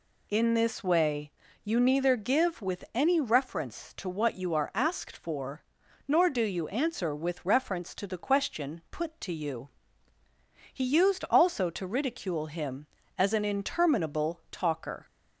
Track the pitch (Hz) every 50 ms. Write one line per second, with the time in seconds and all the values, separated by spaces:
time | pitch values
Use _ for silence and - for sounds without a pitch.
0 | _ _ _ _ _ _ 208 214 233 233 233 226 226 233 - - - 185 175 165
1 | 156 151 147 147 151 147 _ _ _ - - _ _ 202 220 240 247 254 262 269
2 | 254 269 254 226 202 240 262 302 339 349 330 - 214 185 180 - - - - 226
3 | 294 339 359 330 269 208 220 254 269 - - 185 143 123 - - - - - -
4 | - 190 180 196 220 226 - 180 185 175 165 151 143 - - 190 254 320 370 -
5 | - - - - - 170 156 139 135 131 143 - _ _ _ _ _ _ - _
6 | _ - 285 330 359 349 254 254 226 208 185 170 160 - - 240 302 330 - -
7 | 185 156 147 151 160 175 175 - - 180 208 262 - - 196 175 170 - - -
8 | 208 185 185 175 - - 262 277 - - - - 143 135 156 170 _ _ - -
9 | 339 320 _ _ - - 170 156 151 147 131 117 139 139 _ _ _ _ _ _
10 | _ _ _ _ _ _ _ _ _ _ _ - - - _ - 262 254 269 320
11 | 370 392 370 - - - - 254 349 359 - - 190 170 165 - 190 185 202 262
12 | - 247 240 - - 196 175 156 156 156 147 165 151 139 131 139 147 _ _ _
13 | _ _ _ - 190 196 214 214 208 208 202 202 196 - - - 349 339 285 202
14 | 165 151 147 151 151 160 170 - _ _ - - - 170 156 - - 143 95 -
15 | - _ _ _ _ _ _ _